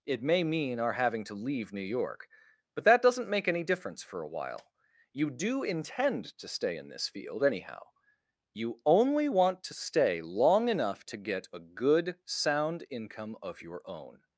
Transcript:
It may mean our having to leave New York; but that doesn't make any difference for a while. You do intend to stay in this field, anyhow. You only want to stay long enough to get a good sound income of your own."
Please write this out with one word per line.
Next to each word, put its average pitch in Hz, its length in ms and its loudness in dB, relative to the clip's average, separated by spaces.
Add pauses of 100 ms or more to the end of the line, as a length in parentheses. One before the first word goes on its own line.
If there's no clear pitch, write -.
It 123 180 -2
may 170 200 2
mean 151 360 -2
our 117 140 0
having 113 320 0
to - 100 -10
leave 113 360 -4
New 101 100 -6
York; 95 460 -4 (460)
but - 120 -6
that 233 160 10
doesn't 247 280 4
make 202 180 0
any 170 160 0
difference 175 400 -2
for 90 180 -8
a 78 60 -6
while. 71 440 -8 (420)
You 147 160 -2
do 214 340 -4
intend 190 760 -2
to - 100 -14
stay 90 300 -4
in 71 120 -12
this 64 180 -8
field, 101 360 -6
anyhow. 123 360 -2 (720)
You 113 320 -6
only 269 440 4
want 185 380 2
to - 80 -12
stay 101 480 2
long 139 480 4
enough 120 380 -2
to 117 100 -10
get 95 340 -4
a 92 80 -10
good 139 680 0
sound 156 640 -2
income 110 540 -8
of - 180 -8
your 85 240 -10
own." 73 380 -12 (140)